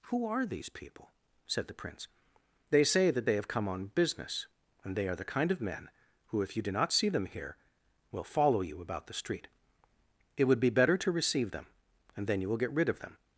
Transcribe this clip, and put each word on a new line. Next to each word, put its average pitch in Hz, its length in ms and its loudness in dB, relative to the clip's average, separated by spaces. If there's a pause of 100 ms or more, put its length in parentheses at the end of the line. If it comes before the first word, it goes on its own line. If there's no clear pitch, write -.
"Who 240 220 -2
are 240 220 -2
these 95 220 -8
people?" - 420 -16 (340)
said - 220 -2
the - 100 -14
prince. - 300 -12 (640)
"They 147 120 8
say 185 280 4
that 117 160 0
they 110 100 4
have 104 140 -2
come 107 180 0
on 95 200 -4
business, - 600 -2 (380)
and 95 100 -4
they 98 140 0
are 90 60 -2
the 92 100 -8
kind 156 260 0
of 175 100 -2
men, 95 280 -6 (380)
who, 107 140 0
if 98 140 -4
you 110 80 -2
do 101 80 -2
not 107 220 0
see - 160 2
them 135 160 0
here, 73 320 -12 (540)
will 87 120 -6
follow 143 380 2
you 85 200 -6
about 82 260 -8
the - 60 -16
street. - 360 -8 (880)
It 139 80 4
would 127 140 6
be 123 100 4
better 127 280 6
to 185 140 0
receive 147 400 -2
them, - 160 -10 (480)
and 101 120 -4
then 101 140 2
you 95 80 -2
will 113 80 0
get 120 140 0
rid 147 180 2
of 104 100 -4
them. - 180 -12 (220)